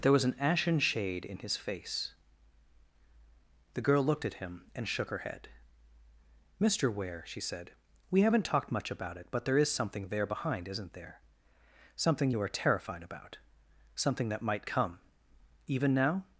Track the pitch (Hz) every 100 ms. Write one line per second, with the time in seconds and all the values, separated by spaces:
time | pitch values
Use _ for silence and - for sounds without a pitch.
0 | 135 139 123 - 139 165 - 160 - 117
1 | 98 90 - 98 113 - - 90 - -
2 | - - _ _ - _ - - - _
3 | - - - - _ - _ - 120 143
4 | 135 147 104 - 90 90 - - 110 -
5 | 107 101 - - - - - _ - -
6 | - - - - _ - 208 - 131 104
7 | 92 85 - - - 87 87 - _ _
8 | _ 185 214 226 - 143 - 110 - -
9 | 90 87 87 120 - 135 147 - 107 107
10 | 95 107 101 101 165 107 90 98 95 90
11 | 82 - _ _ _ _ _ - - -
12 | 165 151 135 117 98 - 151 101 - 87
13 | 85 80 - - _ _ _ - - -
14 | 143 127 117 104 110 104 - - 101 87
15 | - _ _ - - - - 127 139 135
16 | 135 185 -